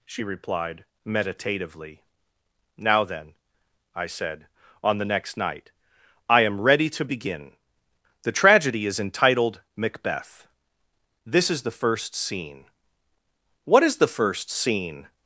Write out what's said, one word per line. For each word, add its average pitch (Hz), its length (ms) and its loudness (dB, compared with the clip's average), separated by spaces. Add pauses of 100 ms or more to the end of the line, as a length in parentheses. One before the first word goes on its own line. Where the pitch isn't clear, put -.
she - 180 -10
replied, 87 600 -6 (200)
meditatively. 92 960 -6 (760)
"Now 107 260 4
then," 78 300 -8 (640)
I 87 120 -4
said, 80 400 -8 (360)
on 104 140 0
the 104 80 -2
next 101 320 -4
night, 85 340 -6 (560)
"I 120 140 6
am 101 180 0
ready 147 320 4
to 151 140 -6
begin. 95 500 -10 (680)
The 117 80 -2
tragedy 143 540 4
is 101 140 -2
entitled 117 600 2 (140)
'Macbeth.' - 720 -6 (760)
This 170 280 2
is 147 100 -2
the 113 160 -8
first - 380 -2
scene." 73 500 -8 (1000)
"What 226 180 8
is 311 140 0
the 151 100 4
first - 420 -4
scene?" 87 580 -4 (180)